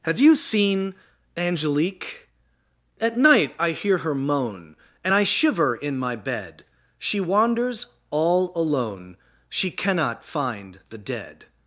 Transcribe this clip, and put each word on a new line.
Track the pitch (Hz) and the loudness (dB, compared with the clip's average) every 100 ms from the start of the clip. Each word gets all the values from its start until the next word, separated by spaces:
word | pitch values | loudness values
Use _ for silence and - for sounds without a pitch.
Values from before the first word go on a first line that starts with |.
Have | - 165 | -4 4
you | 294 | 6
seen | 302 - 214 202 190 190 185 _ _ _ - | 6 4 2 2 0 -4 -8 _ _ _ -4
Angelique.. | 175 165 151 143 180 190 - - _ _ _ _ _ _ _ _ | -2 0 0 0 0 -4 -14 -14 _ _ _ _ _ _ _ _
At | 226 226 | -4 2
night | 294 254 139 - | 4 4 2 -2
I | 170 | -4
hear | 160 202 180 | -2 0 0
her | 151 | 0
moan, | 139 139 143 120 95 80 78 _ _ | -2 0 0 -2 -6 -16 -20 _ _
And | 185 | 0
I | 196 | 2
shiver | 202 - 311 185 143 | 4 4 2 2 0
in | 117 147 135 | 0 -4 -4
my | 127 | -4
bed; | 117 113 117 90 78 - _ _ _ | -4 -4 -6 -8 -18 -20 _ _ _
She | - 208 | -4 -2
wanders | 175 196 233 233 247 226 - _ _ | 0 2 2 0 -2 -4 -10 _ _
all | 151 165 180 180 | 0 2 2 0
alone, | 175 160 143 113 98 90 87 _ _ _ | -2 0 0 -2 -6 -14 -20 _ _ _
She | - 185 | -4 -4
cannot | - 196 185 131 117 | -2 -2 0 -2 -4
find | - 156 131 104 98 87 _ | -6 -4 -4 -6 -12 -18 _
the | 110 | -12
dead. | 101 120 82 78 - _ | -8 -8 -10 -18 -20 _